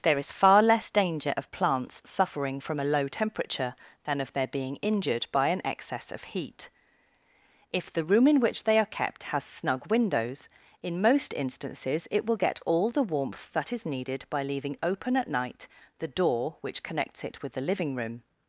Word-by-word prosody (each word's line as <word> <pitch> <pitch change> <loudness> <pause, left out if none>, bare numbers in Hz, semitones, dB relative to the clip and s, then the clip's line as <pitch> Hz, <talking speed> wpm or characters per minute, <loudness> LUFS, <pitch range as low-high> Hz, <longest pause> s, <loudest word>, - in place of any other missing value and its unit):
There 155 -3 +5
is 140 - -2
far 195 +2 +8
less 225 0 +5
danger 165 -8 +1
of - - -6
plants 130 -1 0
suffering 140 -8 0
from 150 +2 -4
a 140 - -1
low 145 -1 +2
temperature 135 - -2 0.3
than 145 -1 -1
of 135 - -5
their 135 -1 0
being 135 0 -5
injured 205 - 0
by - - +3
an - - 0
excess - - -5
of - - -10
heat. - - -7 1.0
If 180 - -3
the 165 - 0
room 210 - +6
in 295 -1 +7
which 230 -3 +1
they 220 0 +5
are 215 -1 -1
kept - - -3
has 145 -3 0
snug 130 +9 -3
windows, 145 - +1 0.3
in 175 +1 -4
most 255 +7 +5
instances 135 +3 -3
it 210 - 0
will 230 0 +1
get 190 - 0
all 170 +7 +2
the 280 +4 +2
warmth 150 - -4
that 245 - -2
is 235 - -5
needed 130 -2 -4
by 145 -2 -1
leaving 140 0 -4
open 195 +9 0
at 255 - -1
night 125 0 -4 0.3
the - - -5
door - - 0
which - - -4
connects - - -4
it - - -9
with - - -7
the - - -5
living 170 -1 -1
room. 115 -1 -6
155 Hz, 190 wpm, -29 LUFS, 135-210 Hz, 1.0 s, far